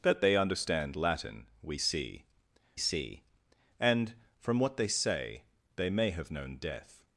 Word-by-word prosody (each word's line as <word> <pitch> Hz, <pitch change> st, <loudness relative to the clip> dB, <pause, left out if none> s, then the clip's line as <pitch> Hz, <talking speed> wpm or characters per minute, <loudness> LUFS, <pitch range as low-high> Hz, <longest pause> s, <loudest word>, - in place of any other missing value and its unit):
That -, -, +4 dB
they 100 Hz, 0 st, +7 dB
understand 85 Hz, -7 st, +1 dB
Latin, -, -, -1 dB, 0.2 s
we 75 Hz, -2 st, -7 dB
see 70 Hz, -, -1 dB, 0.5 s
see; -, -, -1 dB, 0.6 s
and, 115 Hz, -1 st, +3 dB, 0.2 s
from 120 Hz, 0 st, +1 dB
what 135 Hz, +1 st, +1 dB
they 110 Hz, -, +1 dB
say, 105 Hz, -, 0 dB, 0.3 s
they 90 Hz, -1 st, 0 dB
may 110 Hz, +2 st, +2 dB
have 85 Hz, -3 st, -8 dB
known 70 Hz, -3 st, -8 dB
death. -, -, -9 dB
95 Hz, 140 wpm, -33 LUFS, 80-115 Hz, 0.6 s, they